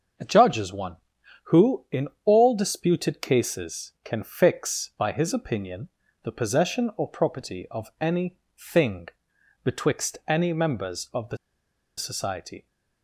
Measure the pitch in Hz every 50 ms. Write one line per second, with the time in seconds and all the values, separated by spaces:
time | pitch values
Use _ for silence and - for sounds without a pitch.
0 | _ _ _ _ - - - 196 240 214 127 113 101 90 98 95 95 87 85 _
1 | _ _ _ _ _ - - _ _ - - 165 - 262 254 - _ _ - 127
2 | 139 143 _ _ _ 208 208 220 240 254 247 196 208 - - - - 175 175 -
3 | - 165 151 _ - - 135 123 110 - - 95 87 82 - - - - _ _
4 | _ - - 110 98 - - - 185 165 - - - - - - - - _ -
5 | 107 104 - - 160 165 - 240 - - 120 104 98 92 90 95 139 - _ _
6 | _ _ _ _ _ 113 - - 123 101 113 147 180 - - - 240 226 - -
7 | 151 - - - 165 151 - 131 - - 98 92 82 - - 113 110 - _ _
8 | 156 165 175 175 180 180 _ _ _ _ _ _ - - - 170 151 117 95 87
9 | 85 - _ _ _ _ _ _ _ _ _ _ _ 127 - - - 156 127 -
10 | - - - - _ - 156 160 175 175 165 160 165 160 131 101 98 92 90 90
11 | - _ - 127 110 - - - _ _ _ _ _ _ _ _ _ _ _ -
12 | - - - - - 98 95 87 - - 90 - _ _ _ _ _ _ _ _